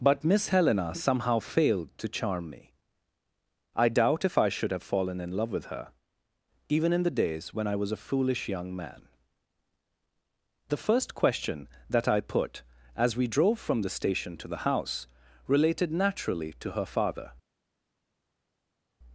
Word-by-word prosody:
But 140 0 +5
Miss 200 +6 +5
Helena 110 - +3
somehow 120 -3 +2
failed 105 - +1
to - - -4
charm 90 -4 -3
me. 75 - -18 1.0
I 120 +1 +5
doubt 120 +9 +3
if 185 - 0
I 105 - +5
should 95 - -2
have 90 -2 -2
fallen 95 -1 -2
in 90 - -6
love 110 +5 -2
with - - -3
her, - - -9 0.8
even 160 +3 +3
in 175 +1 +2
the 175 - 0
days 80 0 -1
when 110 -1 -2
I 100 - 0
was 100 0 -2
a 110 -1 -5
foolish 130 -2 0
young 90 -1 -5
man. 85 -6 -10 1.6
The 145 - -2
first 240 +4 +2
question 70 -2 0 0.2
that - - +2
I - - +3
put, - - -3 0.3
as 120 -1 +2
we 125 -1 +2
drove 175 - +3
from 115 - -1
the 95 - -3
station 90 -3 -2
to - - -11
the - - -6
house, - - -1 0.4
related 155 +4 +3
naturally 165 - -1
to - - -5
her - - -3
father. - - -3
115 Hz, 155 wpm, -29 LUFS, 90-155 Hz, 1.6 s, But